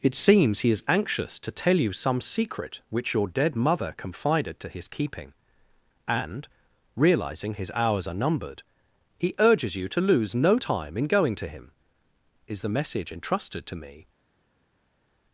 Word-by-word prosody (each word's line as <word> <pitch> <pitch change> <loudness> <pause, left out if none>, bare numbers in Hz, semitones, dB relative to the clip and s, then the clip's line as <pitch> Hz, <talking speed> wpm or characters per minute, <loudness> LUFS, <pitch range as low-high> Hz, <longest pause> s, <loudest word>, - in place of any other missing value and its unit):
It 135 -1 +2
seems 145 - +7
he 120 - +4
is 110 - -1
anxious 205 +4 0
to - - -7
tell 180 +1 +2
you 115 - +1
some 125 +6 +2
secret 225 - -1
which 115 +2 -2
your 105 -3 +1
dead 140 - 0
mother 155 +9 0
confided 145 - -2
to - - -10
his 90 -1 -8
keeping 140 - -7 0.7
and, - - -3 0.5
realizing 80 +9 +2
his 95 -4 -7
hours 110 -6 0
are - - -6
numbered, - - -3 0.6
he 175 +1 -2
urges 220 - +4
you 95 -1 -5
to 175 - 0
lose 120 - +2
no 170 - +4
time 100 - -3
in 140 +5 0
going 195 - +3
to - - -7
him. - - -17 0.8
Is 105 -3 -7
the 105 -1 -4
message 145 +3 -2
entrusted - - -4
to - - -7
me." 75 0 -17
120 Hz, 160 wpm, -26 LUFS, 100-165 Hz, 0.8 s, seems